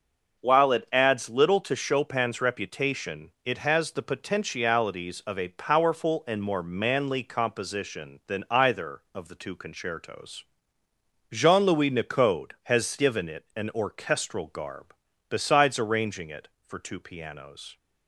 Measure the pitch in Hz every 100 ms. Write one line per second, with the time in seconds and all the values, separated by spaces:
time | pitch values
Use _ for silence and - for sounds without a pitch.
0 | _ _ _ _ 120 131 139 117 - 127
1 | 135 131 - 117 156 196 - 127 - 143
2 | 147 131 123 - 123 117 95 - 139 127
3 | - 78 80 _ 123 123 143 160 156 -
4 | - 135 - 208 214 123 117 117 107 90
5 | 87 - - 95 90 - - 151 165 165
6 | 160 160 - 107 101 98 85 92 113 135
7 | 143 131 - - 113 - 92 101 95 -
8 | 73 69 - 98 - 120 131 98 80 69
9 | _ 98 85 - 98 87 82 - 92 82
10 | - - - - _ _ _ _ _ _
11 | _ _ _ 110 151 190 196 156 143 123
12 | 107 - 120 82 67 - - 120 110 -
13 | 139 110 85 76 _ 110 107 113 98 -
14 | - 151 - 104 78 - 73 67 76 _
15 | _ _ _ 110 - 147 143 127 107 110
16 | 110 95 80 76 - _ _ 92 - 92
17 | - 87 78 71 69 73 - - _ _